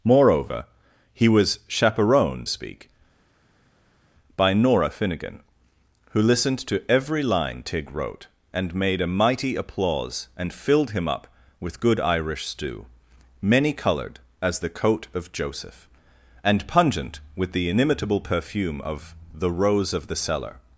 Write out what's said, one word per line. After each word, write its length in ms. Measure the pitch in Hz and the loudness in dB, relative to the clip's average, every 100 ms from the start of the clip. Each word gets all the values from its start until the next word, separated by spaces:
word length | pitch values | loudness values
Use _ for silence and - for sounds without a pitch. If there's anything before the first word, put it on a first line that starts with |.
Moreover, 600 | 110 135 131 78 65 58 - _ _ _ _ | 6 6 6 4 -2 -10 -10 _ _ _ _
he 140 | - 117 | 2 6
was 320 | 110 98 - _ | 6 4 -2 _
chaperoned, 840 | - 110 110 107 135 82 64 60 | 2 2 4 4 4 2 -4 -8
speak, 440 | - 55 50 - _ _ _ _ _ _ _ _ _ _ _ _ _ _ - | -8 -10 -16 -20 _ _ _ _ _ _ _ _ _ _ _ _ _ _ 2
by 160 | 95 | 2
Nora 380 | 101 127 110 76 | 4 4 4 2
Finnegan, 480 | - 101 82 - - _ _ _ _ _ _ _ | -2 -4 -4 -8 -14 _ _ _ _ _ _ _
who 100 | 107 | 0
listened 380 | 110 120 139 131 | 2 2 0 -4
to 240 | - 98 - | -4 -4 2
every 360 | 127 139 156 | 0 0 -4
line 400 | 135 92 71 62 | 0 0 -2 -8
Tig 300 | - 85 67 | -6 -6 -6
wrote, 340 | 71 64 - - _ _ | -8 -8 -10 -20 _ _
and 220 | 92 92 | -6 -4
made 260 | 90 98 92 | -2 -2 0
a 60 | 87 | -2
mighty 480 | 92 113 127 135 | 2 2 0 -4
applause, 720 | 87 - - 92 73 64 - - - | -6 -6 -2 -2 -2 -4 -10 -14 -8
and 160 | 90 | -8
filled 380 | - - 147 135 | -6 0 2 2
him 160 | 104 80 | -4 -4
up 200 | 65 - _ _ _ | -6 -10 _ _ _
with 200 | 87 - | -10 0
good 200 | 117 113 | 2 4
Irish 460 | 82 85 78 78 | 2 2 -2 -6
stew, 400 | - - 73 55 52 - _ - _ _ | -10 -8 -8 -8 -16 -20 _ -20 _ _
many 320 | 98 123 151 | 2 4 2
colored 460 | 143 - 76 55 - _ _ | 0 0 0 -4 -14 _ _
as 180 | 90 - | -4 -2
the 100 | 85 | -6
coat 380 | - 110 110 - | 0 0 0 -2
of 180 | 90 87 | -10 -8
Joseph, 580 | - 71 71 - - _ _ _ _ _ - | -8 -8 -8 -14 -18 _ _ _ _ _ -4
and 240 | 101 104 - | 0 0 2
pungent 520 | 170 165 85 65 - - | 2 2 0 -8 -14 -16
with 160 | - 90 | -6 -2
the 180 | 95 87 | -2 0
inimitable 520 | 101 151 147 104 101 | 2 2 0 0 -2
perfume 580 | - 87 - 107 90 71 | 0 -4 -2 -4 -4 -4
of 340 | 78 73 - - - | -8 -10 -12 -20 -20
"the 180 | 78 90 | -4 -2
rose 440 | 87 101 104 95 | 2 2 2 0
of 100 | 87 | -4
the 100 | 73 | -6
cellar." 440 | 82 - 76 57 - _ | -6 -4 -4 -6 -14 _